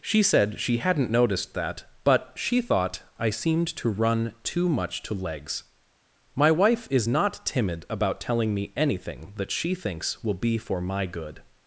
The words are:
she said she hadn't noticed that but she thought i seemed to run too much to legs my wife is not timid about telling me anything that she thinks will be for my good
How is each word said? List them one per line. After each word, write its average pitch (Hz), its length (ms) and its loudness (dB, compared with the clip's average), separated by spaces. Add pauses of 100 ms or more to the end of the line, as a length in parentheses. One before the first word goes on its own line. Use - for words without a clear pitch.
she 214 220 4
said 104 360 4
she 120 180 0
hadn't 143 340 0
noticed 113 440 2
that 85 320 -6 (180)
but - 320 2
she - 260 0
thought 95 420 0 (160)
i 113 100 0
seemed 165 380 0 (100)
to - 120 0
run 113 440 0 (100)
too 175 260 -2
much 101 340 -2
to - 100 -6
legs 80 520 -6 (720)
my 147 160 6
wife 208 380 2
is 117 200 2
not 160 380 0
timid 90 440 -2
about 98 320 -2
telling 113 320 0
me 101 220 -2
anything 90 600 -2
that 95 120 -4
she 175 240 -2
thinks - 500 -6
will 104 120 0
be 113 220 0
for - 220 -4
my 95 280 -2
good 80 340 -10 (240)